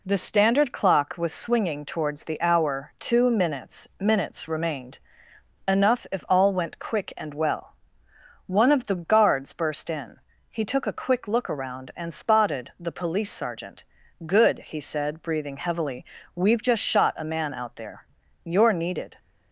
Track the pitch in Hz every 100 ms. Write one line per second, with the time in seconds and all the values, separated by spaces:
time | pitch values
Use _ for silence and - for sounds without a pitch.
0 | 185 196 - 202 214 247 294 - 196 160
1 | 143 - 170 - - 233 190 147 147 170
2 | 151 147 - 160 175 170 156 135 139 _
3 | - 240 247 226 170 139 - - - _
4 | 202 214 151 - - 160 165 139 123 -
5 | _ _ - - _ _ - 196 196 240
6 | - 185 - 185 196 185 170 - - 220
7 | - - 156 143 156 110 - _ _ _
8 | _ _ - - - 185 247 285 - 185
9 | 165 220 208 135 139 - 160 151 - 156
10 | 120 - _ _ _ - 214 269 226 -
11 | - 247 - 226 226 143 131 127 131 -
12 | 170 - - 220 208 139 131 _ 165 -
13 | 175 180 208 - 131 113 101 - _ _
14 | - _ 160 196 220 143 - 156 143 151
15 | 147 160 - 156 143 139 175 170 151 127
16 | - - - - 190 226 254 233 - 208
17 | 156 - 156 160 151 120 120 - 110 95
18 | _ _ _ _ 165 175 233 180 170 175
19 | 98 - _ _ _